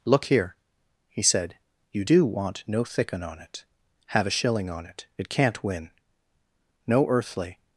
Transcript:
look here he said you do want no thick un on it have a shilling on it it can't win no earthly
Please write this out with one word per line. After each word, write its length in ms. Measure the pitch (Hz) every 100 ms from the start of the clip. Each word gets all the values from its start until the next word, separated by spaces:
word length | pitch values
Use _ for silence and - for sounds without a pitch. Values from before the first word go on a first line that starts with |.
look 200 | - 139
here 300 | - 127 90 _ _ _ _ _ _
he 120 | -
said 360 | - 98 85 - _ _ _
you 140 | 104
do 240 | 98 175 139
want 380 | 98 98 95 -
no 160 | 107
thick 280 | 120 - 117
un 120 | 92
on 160 | 85 80
it 240 | 85 - _ _ _ _ _
have 180 | 110 98
a 40 |
shilling 400 | - 127 113 92
on 160 | 85 85
it 200 | - - -
it 100 | 98
can't 360 | - 131 -
win 260 | 104 90 80 _ _ _ _ _ _ _ _ _ -
no 220 | 120 143
earthly 520 | 123 - - 87 92 _